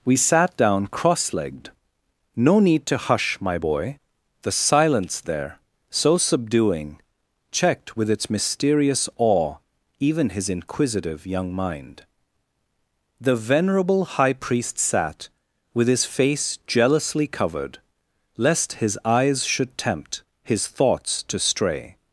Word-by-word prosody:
We 130 0 +3
sat 165 +8 +4
down 100 -1 +2
cross 170 +10 +1
legged. 65 -1 -8 0.7
No 150 - +5
need 170 -6 +4
to - - +1
hush - - 0
my 90 -3 -3
boy, 130 - -4 0.4
the - - -3
silence 145 - +3
there, - - -7 0.3
so 155 +4 +3
subduing, 110 - 0 0.5
checked - - -1
with 110 -1 -2
its 110 +1 -1
mysterious 140 +5 +1
awe 115 -3 +2 0.5
even 155 +3 +1
his 100 -1 -4
inquisitive 90 - -4
young 95 -1 -5
mind. 85 -9 -7 1.2
The 130 +1 +1
venerable 185 - +1
high 135 -4 +1
priest 120 -2 -4
sat - - 0 0.5
with 120 +1 +1
his 125 -1 +4
face 140 +1 0
jealously 150 +4 +2
covered, 85 - -5 0.6
lest - - +1
his 110 -3 -2
eyes 125 +4 +2
should 130 -1 -1
tempt 100 - -5 0.2
his - - -1
thoughts - - 0
to - - -5
stray. - - -1
120 Hz, 120 wpm, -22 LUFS, 100-145 Hz, 1.2 s, No